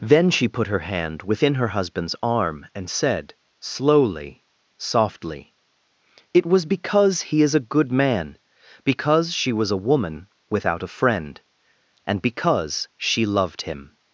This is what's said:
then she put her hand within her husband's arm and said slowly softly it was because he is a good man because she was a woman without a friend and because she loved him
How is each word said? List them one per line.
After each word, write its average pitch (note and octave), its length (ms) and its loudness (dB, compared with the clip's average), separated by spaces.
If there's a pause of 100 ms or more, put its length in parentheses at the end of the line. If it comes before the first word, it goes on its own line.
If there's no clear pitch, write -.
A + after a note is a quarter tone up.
then D#3 300 6
she C3 160 0
put A2+ 200 -2
her G2 120 -2
hand D#2+ 420 -6
within A2 340 0
her B2 140 0
husband's F2+ 540 -4
arm F2+ 500 -2
and F#2 160 -10
said G2 460 -4 (240)
slowly A2 840 0 (360)
softly E2+ 760 -2 (800)
it F3 100 6
was E3+ 220 2
because G3+ 640 2
he D3+ 140 4
is C#3+ 100 2
a D#3 60 4
good C3 320 0
man A#2+ 480 0 (440)
because D#3 480 0
she C3 220 -2
was G#2+ 160 0
a G2+ 80 0
woman F#2+ 500 -2 (220)
without F#2 320 -2
a F#2 60 -8
friend F2 520 -2 (680)
and G#2 120 -2
because A2+ 760 -2
she - 300 -2
loved G2 360 -2
him D2 360 -12 (160)